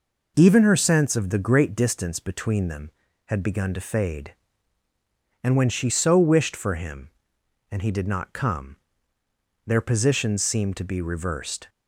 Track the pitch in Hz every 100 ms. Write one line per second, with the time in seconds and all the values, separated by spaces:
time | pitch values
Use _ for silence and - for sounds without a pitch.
0 | _ _ _ - 185 220 214 185 - 160
1 | 143 117 95 104 95 131 107 104 120 -
2 | 87 82 - - - 104 92 76 76 _
3 | _ _ _ 107 92 98 95 92 - 113
4 | 92 76 73 _ _ _ _ _ _ _
5 | _ _ _ _ 123 131 127 - 123 -
6 | 160 180 165 160 - - 104 82 80 69
7 | 69 _ _ _ _ _ _ 101 110 98
8 | 95 92 - - 131 78 67 69 _ _
9 | _ _ _ _ _ _ - 113 - 113
10 | 131 135 113 101 - 113 101 95 92 92
11 | 85 85 90 73 - - - _